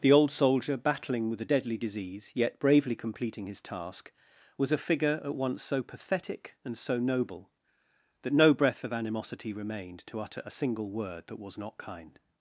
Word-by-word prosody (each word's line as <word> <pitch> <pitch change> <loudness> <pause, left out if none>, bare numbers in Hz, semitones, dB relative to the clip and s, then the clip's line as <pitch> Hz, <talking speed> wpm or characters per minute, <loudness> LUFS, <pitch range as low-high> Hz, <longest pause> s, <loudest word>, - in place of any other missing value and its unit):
The 135 - +7
old 145 0 +9
soldier 135 -1 +3
battling 125 -4 0
with 115 0 -4
a - - -3
deadly 125 -4 +1
disease, 105 -3 -6
yet 120 -1 0
bravely 140 -3 +6
completing 110 -2 -5
his 100 -1 -9
task, - - -8 0.4
was 135 +1 0
a 155 - +5
figure 155 -2 +1
at 140 +1 -3
once 130 -1 -2
so 135 -2 -1
pathetic 185 +8 -5
and 120 -3 -6
so 125 -1 -1
noble 125 0 -1 0.7
that - - -4
no 155 0 +9
breath 130 -2 +2
of - - -5
animosity 110 -1 -4
remained 100 -5 -8
to 110 - -7
utter 105 - -8
a - - -10
single 110 -8 -3
word 95 -6 -6
that - - -11
was - - -11
not - - -10
kind. - - -13
120 Hz, 185 wpm, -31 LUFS, 110-140 Hz, 0.7 s, old